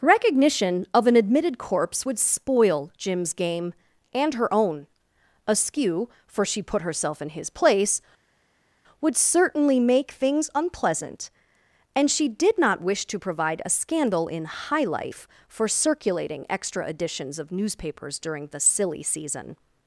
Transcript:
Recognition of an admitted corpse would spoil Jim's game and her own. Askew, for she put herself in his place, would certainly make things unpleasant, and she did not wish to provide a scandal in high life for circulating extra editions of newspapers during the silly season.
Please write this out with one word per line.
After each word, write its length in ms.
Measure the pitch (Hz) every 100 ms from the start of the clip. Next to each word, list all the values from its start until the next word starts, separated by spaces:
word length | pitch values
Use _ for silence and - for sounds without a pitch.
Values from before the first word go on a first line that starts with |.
Recognition 840 | 285 427 466 269 294 - 190 180 -
of 100 | 233
an 100 | 233
admitted 440 | 240 202 269 339 247
corpse 480 | - 180 170 -
would 160 | - 220
spoil 680 | - - - 254 214 151 147 _
Jim's 360 | 196 180 170
game 400 | - 175 170 175 - _ _ _
and 200 | 254 302
her 180 | 233 240
own. 340 | 208 208 151 143 _ _ _ _ _
Askew, 640 | - 208 - - 226 165 240 _
for 200 | _ -
she 180 | 196 214
put 200 | - 208
herself 380 | 170 151 151 151
in 100 | 147
his 200 | 156 160
place, 500 | - 330 202 208 - _ _ _ _ _ _ _ _ _ _
would 160 | 311 240
certainly 640 | - 339 349 302 294 262
make 320 | 240 254 269
things 380 | - 269 294 302
unpleasant, 760 | 285 349 - 196 160 147 - - _ _ _ _ _ _ 269
and 140 | 285
she 180 | - 294
did 300 | 214 359 453
not 240 | 262 185
wish 240 | 175 202 -
to 120 | 202
provide 440 | 190 165 160 165
a 60 | 190
scandal 580 | - - 320 262 175 165
in 160 | 165
high 400 | 156 - - 302
life 420 | 233 147 131 - - _ _
for 200 | - 214
circulating 760 | - 311 302 208 175 151 147 -
extra 360 | 190 - 190 160
editions 520 | 160 165 - 139 151
of 120 | 147
newspapers 680 | 180 208 - 160 - 143 -
during 300 | 165 151 147
the 120 | 139
silly 420 | - - 190 151
season. 540 | 143 156 151 131 95 165 _ _